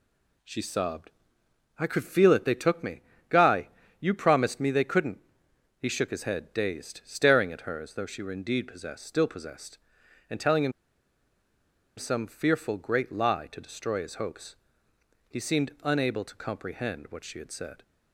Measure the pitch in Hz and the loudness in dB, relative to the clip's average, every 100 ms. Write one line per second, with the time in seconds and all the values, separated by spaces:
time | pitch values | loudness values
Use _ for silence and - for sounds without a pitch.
0 | _ _ _ _ - 113 - 104 90 80 | _ _ _ _ -10 -8 -4 -2 -2 -6
1 | - _ _ _ _ _ _ - 160 156 | -16 _ _ _ _ _ _ -6 -2 -2
2 | - - 190 127 - 120 160 170 104 80 | 0 6 8 8 4 0 0 0 -6 -10
3 | _ _ _ 170 165 101 - _ _ _ | _ _ _ 6 6 4 -2 _ _ _
4 | 165 202 170 143 120 - 139 135 135 185 | -4 2 6 6 4 0 0 2 2 0
5 | 151 92 _ _ _ _ _ _ 127 - | 0 -10 _ _ _ _ _ _ -6 -2
6 | 131 95 - 90 - - 101 80 - - | -4 -4 -6 -6 -6 -4 -4 -4 -12 -18
7 | - - 139 131 92 80 - 80 78 - | -16 4 6 6 4 -6 -8 -8 -8 -10
8 | 95 - 98 95 95 127 - 90 85 69 | -8 -8 -8 -8 -4 -4 -4 -12 -14 -14
9 | - 160 156 92 80 67 - - _ _ | -6 -2 -2 -4 -14 -16 -20 -20 _ _
10 | _ _ _ 110 147 156 143 - _ _ | _ _ _ -4 0 2 0 -4 _ _
11 | _ _ _ _ _ _ _ _ _ - | _ _ _ _ _ _ _ _ _ -18
12 | - 123 110 - 151 156 - 104 - 120 | -4 -4 -4 -2 0 0 -2 -6 -2 -2
13 | 123 98 117 87 73 - - - 113 101 | -2 0 0 0 -6 -16 -16 -8 -4 -4
14 | 82 - 101 - - - _ _ _ _ | -6 -8 -8 -8 -20 -20 _ _ _ _
15 | _ _ _ 127 - 160 139 - 147 147 | _ _ _ -10 0 0 0 -4 -2 0
16 | 131 107 98 - - 101 95 - 120 78 | 0 -2 -8 -8 -8 -6 -8 -6 -6 -6
17 | 73 82 - - 76 - 82 69 _ _ | -10 -14 -12 -12 -12 -12 -12 -14 _ _
18 | _ | _